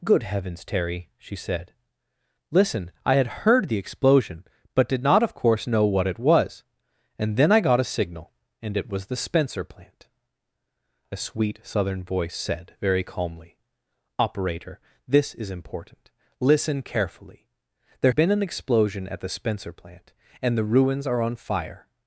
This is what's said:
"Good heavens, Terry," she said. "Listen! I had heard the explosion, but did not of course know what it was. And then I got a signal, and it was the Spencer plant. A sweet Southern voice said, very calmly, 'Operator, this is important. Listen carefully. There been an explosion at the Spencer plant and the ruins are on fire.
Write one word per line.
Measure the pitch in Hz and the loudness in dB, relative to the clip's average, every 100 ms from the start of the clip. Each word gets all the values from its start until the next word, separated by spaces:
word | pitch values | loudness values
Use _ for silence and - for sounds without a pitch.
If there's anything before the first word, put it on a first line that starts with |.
"Good | 175 185 | 4 2
heavens, | 104 98 92 87 | 2 -4 -4 -10
Terry," | - 95 85 87 87 _ | -4 -4 -2 -6 -10 _
she | - | -14
said. | 101 - 87 87 _ _ _ _ _ _ _ _ | -10 -6 -6 -8 _ _ _ _ _ _ _ _
"Listen! | 165 202 107 87 _ | 2 2 -2 -8 _
I | - | 2
had | 139 123 - | 2 2 0
heard | 214 247 170 | 2 2 2
the | 107 | -4
explosion, | - - 131 139 - 85 - _ _ | -4 2 6 6 4 -12 -16 _ _
but | - 123 | 0 0
did | 127 | 0
not | 135 185 | 4 4
of | 233 | 2
course | - 120 110 - | 0 2 2 0
know | 113 | 2
what | 107 98 92 | 4 2 0
it | 87 | 0
was. | 127 160 98 - _ _ _ _ _ - | 4 4 2 -8 _ _ _ _ _ -6
And | 107 107 | -2 2
then | 160 | 4
I | 214 | 4
got | 170 123 | 4 2
a | 127 | 0
signal, | - 90 82 82 _ _ _ | -2 -2 -4 -14 _ _ _
and | 110 | -4
it | 101 - | -4 -4
was | 95 95 | -6 -6
the | |
Spencer | 127 - 165 143 - | -8 -2 -2 -2 -6
plant. | 87 - 90 _ - _ _ _ _ _ _ _ _ _ _ | -10 -12 -20 _ -20 _ _ _ _ _ _ _ _ _ _
A | 101 | -10
sweet | - 107 107 - | -8 -2 -2 -4
Southern | - 107 98 95 | -4 -2 -2 -4
voice | 92 92 82 | -4 -4 -4
said, | - - 82 90 _ | -6 -6 -6 -8 _
very | 98 92 | -2 0
calmly, | 92 - 87 82 85 _ _ _ _ _ _ - | -2 -6 -6 -8 -18 _ _ _ _ _ _ -2
'Operator, | 110 - 92 85 - - _ _ - | -2 0 -4 -4 -10 -18 _ _ 2
this | 139 139 | 2 2
is | - 101 | -8 -8
important. | 90 - 85 - _ _ _ _ _ | -8 -8 -10 -10 _ _ _ _ _
Listen | 127 151 - 139 | 4 4 2 -6
carefully. | - 117 92 - - - _ _ _ _ _ _ | -4 -2 -2 -6 -20 -20 _ _ _ _ _ _
There | 131 | 2
been | 123 170 | 4 2
an | 208 | 2
explosion | 202 - - 117 107 95 92 | -2 -6 0 2 2 -2 -8
at | 90 | -8
the | 92 | -8
Spencer | - 113 107 - | -6 -6 -6 -8
plant | - 90 87 _ _ _ - | -14 -20 -20 _ _ _ -6
and | 127 113 | -2 0
the | |
ruins | 107 120 135 135 135 | 4 4 4 0 -2
are | 123 | -2
on | 113 | -2
fire. | 117 - 95 80 87 _ _ | -4 -4 -4 -4 -14 _ _